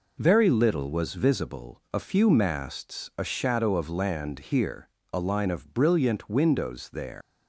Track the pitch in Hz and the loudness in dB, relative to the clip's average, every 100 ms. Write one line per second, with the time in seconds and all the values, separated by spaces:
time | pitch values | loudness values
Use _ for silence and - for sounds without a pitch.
0 | _ - 123 220 214 117 117 78 69 80 | _ 0 4 6 6 4 4 2 -2 -2
1 | 82 90 123 107 73 67 60 - _ 104 | -2 0 0 0 -4 -8 -14 -18 _ -8
2 | - 190 226 131 95 73 67 - - - | -2 2 4 4 4 -2 -8 -12 -14 -16
3 | - - 95 - 131 120 110 92 78 85 | -12 -8 -6 -4 -2 0 0 0 -2 -2
4 | 98 80 73 69 - 139 85 50 - _ | -2 -2 -6 -8 -2 -2 0 -4 -18 _
5 | _ 90 90 101 101 85 - - 151 175 | _ -4 -2 0 0 -4 -6 0 2 2
6 | 127 107 - 110 165 123 65 62 - 73 | 2 -2 -2 0 2 2 -2 -8 -10 -8
7 | 65 50 - _ | -8 -12 -18 _